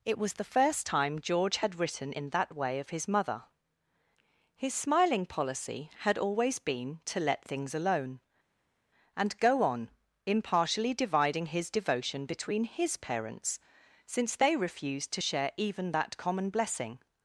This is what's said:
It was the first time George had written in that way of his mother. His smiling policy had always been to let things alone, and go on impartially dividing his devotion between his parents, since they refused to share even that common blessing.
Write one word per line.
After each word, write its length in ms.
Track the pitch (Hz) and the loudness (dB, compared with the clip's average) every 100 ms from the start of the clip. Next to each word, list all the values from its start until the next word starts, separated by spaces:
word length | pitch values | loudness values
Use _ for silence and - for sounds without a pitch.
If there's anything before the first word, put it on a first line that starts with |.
It 140 | 220 220 | -2 0
was 160 | 208 | -2
the 340 | - 208 254 277 | -2 0 4 4
first 200 | - - | 2 0
time 340 | 151 143 151 | 2 2 -2
George 380 | - 175 190 - | 0 2 2 0
had 200 | 214 170 | -2 0
written 360 | 170 - 139 | -2 -2 -6
in 180 | 147 143 | -6 -2
that 260 | 170 - | 0 -2
way 240 | 151 131 135 | -2 -2 -2
of 120 | 139 | -4
his 160 | 165 - | -6 0
mother. 360 | 202 185 113 - _ _ _ _ _ _ _ _ _ _ | 0 0 -4 -8 _ _ _ _ _ _ _ _ _ _
His 180 | _ 262 | _ -4
smiling 520 | - 285 311 359 220 | -2 2 6 6 4
policy 640 | 180 - 135 131 - 117 151 - | 0 0 -2 -2 -6 -8 -10 -2
had 180 | 208 202 | 0 2
always 420 | 202 208 247 247 | 2 2 0 0
been 420 | - 127 127 160 | -2 -2 -4 -8
to 140 | - 190 | -6 0
let 240 | 151 143 | 0 0
things 300 | - 139 139 | -2 -6 -4
alone, 460 | 156 180 170 131 131 _ _ _ _ _ _ _ _ _ | -2 0 0 -2 -10 _ _ _ _ _ _ _ _ _
and 240 | - 202 - | -2 -2 4
go 240 | 226 269 | 4 6
on 260 | 175 120 113 _ _ _ | 2 0 -6 _ _ _
impartially 680 | - 220 - 175 165 - 233 | 0 0 2 2 2 0 0
dividing 540 | 247 240 156 147 156 165 | 0 2 4 4 2 -2
his 220 | 170 170 | -2 -2
devotion 560 | 220 190 123 - 135 | -2 2 0 0 -6
between 400 | 139 - - 208 | -6 -6 -2 -2
his 320 | 226 - 339 - | -2 -2 -2 -2
parents, 600 | - 117 110 120 - - _ - - - | -2 -2 -2 -6 -6 -6 _ -20 -20 -20
since 300 | - - 233 | -6 -2 -2
they 220 | - 277 311 | 2 2 4
refused 540 | 180 - 143 139 - | -2 -4 -6 -4 -4
to 80 | - | -4
share 320 | - 147 139 - | -2 -2 -2 -2
even 360 | 208 190 180 | -2 -2 -2
that 260 | 156 - - | -2 -2 -4
common 320 | 180 190 190 | -4 -2 -2
blessing. 500 | 214 214 - 117 117 _ _ | -2 -2 -4 -6 -8 _ _